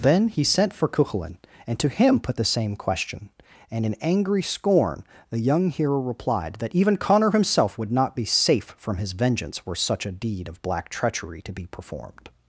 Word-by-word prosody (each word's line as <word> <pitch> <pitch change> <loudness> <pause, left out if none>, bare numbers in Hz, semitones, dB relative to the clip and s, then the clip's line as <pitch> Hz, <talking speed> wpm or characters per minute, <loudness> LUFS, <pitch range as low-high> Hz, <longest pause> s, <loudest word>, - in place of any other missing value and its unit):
Then 175 - +5
he 155 -9 -1
sent 195 +6 +3
for 155 - 0
Cuchulainn, 105 - -2 0.3
and 115 -1 -3
to 145 - +2
him 255 - +4
put 125 -2 -6
the 115 - -1
same 105 0 0
question, 100 +1 -4 0.4
and, 115 0 -3
in 110 -1 -2
angry 195 +3 +1
scorn, 190 +1 +1 0.3
the 115 - -4
young 155 +10 +2
hero 140 -1 0
replied 125 -3 -4
that 115 +8 -6
even 200 +2 +4
Conor 210 +3 +4
himself 200 - +2
would 110 +1 -5
not 130 +1 +1
be 120 - -3
safe - - +3
from 110 -4 -6
his 100 -1 -5
vengeance 120 +4 -2
were - - -7
such - - 0
a 100 - -6
deed 95 -2 -7
of 85 +2 -16
black - - -4
treachery - - -4
to 100 - -11
be 90 -1 -11
performed. - - -14
125 Hz, 195 wpm, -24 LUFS, -, 0.4 s, Then